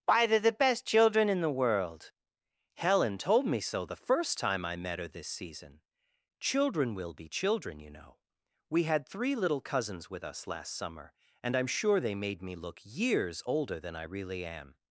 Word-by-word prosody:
"Why, 235 - +7
they're 220 -1 +5
the 225 +1 +5
best 250 +1 +3
children 220 -1 +6
in 195 -2 +2
the 155 -5 0
world. 100 -10 0 0.7
Helen 170 - +3
told 225 - +4
me 250 - 0
so - - -3
the - - -12
first 345 -10 +3
time 95 -3 0
I 85 +1 -3
met 90 0 -5
her 85 - -5
this 80 - -12
season! 70 +2 -9 0.6
Children 260 - +1
will 90 -3 -7
be 80 +1 -16
children, 190 - -1
you 75 0 -16
know. 75 +1 -20 0.5
We 165 +2 +3
had 155 -4 0
three 250 +7 -2
little 170 - +1
cousins 105 -12 -4
with - - -10
us - - -9
last - - -6
summer, 80 -2 -9 0.3
and 125 +1 -1
I'm 130 0 +2
sure 205 +5 +3
they 100 - -2
made 100 -2 -4
me 90 -1 -8
look 85 0 -11
years 110 - 0
older 140 - -1
than 85 0 -9
I 80 - -8
really 95 +1 -7
am." 80 -5 -11
125 Hz, 195 wpm, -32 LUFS, -, 0.7 s, Why